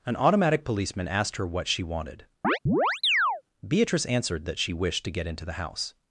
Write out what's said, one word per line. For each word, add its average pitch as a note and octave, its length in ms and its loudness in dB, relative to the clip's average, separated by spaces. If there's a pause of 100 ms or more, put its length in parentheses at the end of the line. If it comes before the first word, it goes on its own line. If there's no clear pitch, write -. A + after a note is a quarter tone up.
An A#2+ 120 -2
automatic D#3 500 4
policeman G2 420 0
asked G2+ 280 0
her G2+ 100 -2
what E2+ 220 -2
she - 160 -2
wanted. E2 420 -6 (1400)
Beatrice F3+ 400 2
answered F2 400 0
that D#2 140 -4
she - 140 -2
wished F2 320 0
to F#2+ 60 -4
get E2 160 -4
into E2 180 -6
the F2 80 -6
House. - 420 -8 (160)